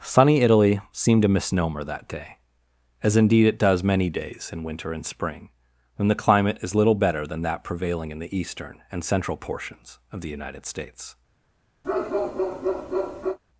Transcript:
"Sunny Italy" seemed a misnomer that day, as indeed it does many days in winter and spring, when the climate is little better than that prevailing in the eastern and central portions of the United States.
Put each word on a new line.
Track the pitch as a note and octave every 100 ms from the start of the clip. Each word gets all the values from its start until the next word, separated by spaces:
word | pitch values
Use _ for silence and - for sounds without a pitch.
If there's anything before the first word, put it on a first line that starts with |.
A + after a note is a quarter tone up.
"Sunny | - - C#3 D3+
Italy" | A#2+ A2 G#2 G2+ -
seemed | - - A2+
a | G#2
misnomer | G2 - F2+ E2 D2
that | C#2+ D2+ -
day, | D2+ D2 - _ _ _ _ _ _
as | G#2+ G#2+
indeed | G#2+ A2+
it | A2 G#2+
does | G2+ F#2
many | G2 F#2+ F#2
days | D#2+ D2+ - -
in | E2
winter | D#2+ D#2+ D#2+
and | D#2+
spring, | D#2 - E2+ D2+ - _ _ _ _ -
when | G2+
the |
climate | G#2 - G2+ G2+ G#2+
is | F#2+
little | G#2 G#2+
better | G#2 F#2+ D#2 D2+
than | D#2+
that | E2 D#2+
prevailing | - F2 F2+ E2+ D#2
in | D2+
the | E2+
eastern | G2 E2+ - D2+ - _
and | F2+
central | - F#2+ F2
portions | E2 - - - - - - _
of | F#2
the | E2
United | D2 C#2 -
States. | - - - - - _ _ _ _ _ _ _ - F4+ - G3+ G3+ F#3+ F#3+ - F#3 F#3 - F#3+ F#3+ - F#4+ - _